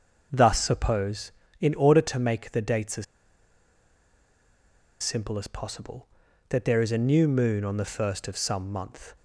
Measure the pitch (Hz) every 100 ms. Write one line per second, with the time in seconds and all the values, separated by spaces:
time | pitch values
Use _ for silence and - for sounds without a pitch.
0 | _ _ _ 131 117 - - 127 - 107
1 | 98 104 - _ _ _ 151 156 143 156
2 | 156 127 120 113 - 120 107 113 107 -
3 | 104 _ _ _ _ _ _ _ _ _
4 | _ _ _ _ _ _ _ _ _ _
5 | - 117 104 104 - - 110 - - 120
6 | _ _ _ _ _ 131 131 113 110 113
7 | 123 151 160 131 120 104 101 104 101 -
8 | 104 92 - 92 - 98 95 101 92 -
9 | - -